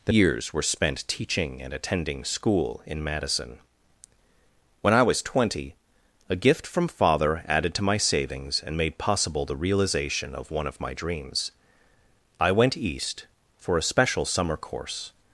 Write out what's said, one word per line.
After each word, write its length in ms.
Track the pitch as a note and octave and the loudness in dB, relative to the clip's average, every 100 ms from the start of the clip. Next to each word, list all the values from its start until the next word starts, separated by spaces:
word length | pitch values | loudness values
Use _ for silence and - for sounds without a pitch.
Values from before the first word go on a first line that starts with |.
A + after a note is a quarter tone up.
The 80 | - | 4
years 460 | A2 F2+ A#1+ - | 6 6 4 -4
were 80 | D#2 | -2
spent 460 | - - D#2+ C#2 - | -2 0 -2 -2 -8
teaching 540 | - A2+ - D2+ C2 | -6 -4 -2 -2 -6
and 120 | C2 | -10
attending 520 | C2+ - F#2+ D#2+ C#2 | -8 -4 -2 -2 -6
school 560 | - - A#2 G2 B1+ - | -6 -2 0 2 0 -6
in 180 | - D#2 | -10 -6
Madison. 560 | D2+ D2+ D2 - A#1+ B1 _ _ _ _ - _ _ _ _ _ _ _ | -4 -4 -2 -4 -6 -16 _ _ _ _ -20 _ _ _ _ _ _ _
When 120 | G2+ | 4
I 80 | A2+ | 6
was 200 | A#2 - | 6 2
twenty, 540 | - C3 A2 D#2 C#2 - _ _ _ _ _ | 0 2 2 -2 -10 -14 _ _ _ _ _
a 60 | |
gift 320 | F#2 B2+ D#3+ - | 2 4 2 -2
from 220 | F3+ F3 | -2 -2
father 520 | - F2+ D2+ D2+ E2 D#2 | 4 4 6 2 0 0
added 260 | D#2 E2+ | 0 0
to 80 | E2 | 0
my 140 | G2 G#2 | 0 2
savings 640 | - D#2 C2+ C2+ C#2 - | 2 0 -2 -6 -4 -6
and 100 | - | -4
made 220 | D#2+ D#2+ - | -2 -2 -2
possible 480 | - G2+ - D2+ | -2 0 0 -2
the 100 | C#2+ | -4
realization 800 | C#2 F2 G2 G2 E2 C#2+ - C#2+ | -2 0 2 2 0 -2 -4 -6
of 160 | C2+ C2+ | -10 -6
one 160 | D#2 D2 | -4 -4
of 140 | - | -4
my 120 | B1+ | -8
dreams. 600 | C2 E2 E2 C2 - - _ _ _ _ _ _ _ _ _ | -4 -4 -4 -4 -6 -6 _ _ _ _ _ _ _ _ _
I 140 | F2 | 2
went 260 | G2 B2+ - | 6 4 2
East 500 | - C2+ - - - _ _ _ | -4 -4 -6 -8 -14 _ _ _
for 160 | - E2+ | -2 0
a 60 | |
special 420 | - - - - | 2 2 2 0
summer 320 | D2+ - F2 D2+ | -2 0 0 -2
course. 540 | - A#1+ - - - _ _ | -6 -10 -8 -10 -12 _ _